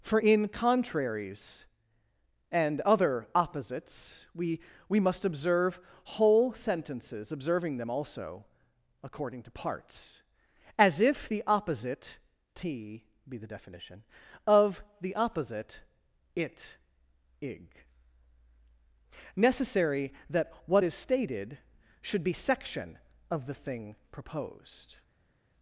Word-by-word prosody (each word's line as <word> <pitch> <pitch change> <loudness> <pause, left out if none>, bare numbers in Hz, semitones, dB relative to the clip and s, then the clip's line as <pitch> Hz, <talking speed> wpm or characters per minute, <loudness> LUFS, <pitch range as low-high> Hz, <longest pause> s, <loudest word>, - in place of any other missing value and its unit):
For 220 - +3
in 215 -1 +6
contraries, 140 - -1 0.8
and 150 -3 +2
other 180 - +4
opposites, 165 - -3
we 170 -1 -3 0.3
we 210 +2 +4
must 185 -1 +1
observe 175 +1 +1 0.2
whole 220 +3 +5
sentences, 155 - -5
observing 160 0 -1
them 120 0 -6
also, 145 +3 -6 0.6
according 130 -3 -8
to - - -21
parts; - - -9 0.6
as 195 -4 +8
if 255 +2 +3
the 215 -1 -2
opposite 160 - -1 0.3
t 110 -10 -8 0.2
(be 125 -2 -10
the 110 0 -14
definition) 95 -1 -15 0.4
of 205 -2 +6 0.2
the 185 +2 -6
opposite, 150 - -3 0.5
it - - -6 0.6
ig - - -11 1.6
necessary 185 - +3 0.2
that 165 -1 0
what 195 +4 +6
is 175 -4 +1
stated, 170 - -2 0.4
should 205 -5 -2
be 180 -1 +1
section 265 +6 -2 0.3
of 160 -7 -3
the 145 - -7
thing 115 -7 -9 0.2
proposed. - - -11
170 Hz, 100 wpm, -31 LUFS, 130-210 Hz, 1.6 s, as